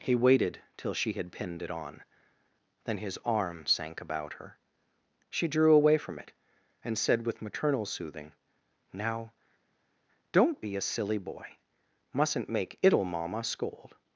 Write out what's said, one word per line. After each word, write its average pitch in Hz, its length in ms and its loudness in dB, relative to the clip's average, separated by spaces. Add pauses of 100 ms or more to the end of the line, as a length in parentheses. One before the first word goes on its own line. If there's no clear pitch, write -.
He 127 120 2
waited 120 420 6 (200)
till 101 180 -4
she - 180 -2
had 90 180 -6
pinned 87 300 -6
it 85 80 -8
on, 78 320 -8 (840)
then 110 120 -2
his 98 260 -6
arm 92 440 -2
sank 80 340 -4
about 78 320 -6
her. - 240 -16 (720)
She - 180 -4
drew 156 280 6
away 151 240 6
from - 180 -10
it, - 160 -14 (520)
and 113 120 -2
said 117 280 2
with 113 160 -4
maternal 113 440 -2
soothing, 78 460 -10 (600)
"Now, 113 400 -6 (1000)
don't 262 300 4
be 98 160 -4
a 98 40 -2
silly 104 380 -2
boy! 85 380 -10 (560)
Mustn't 143 360 0
make 110 320 -2
Ittle 180 220 6
Mama 90 400 -4
scold! - 540 -8 (180)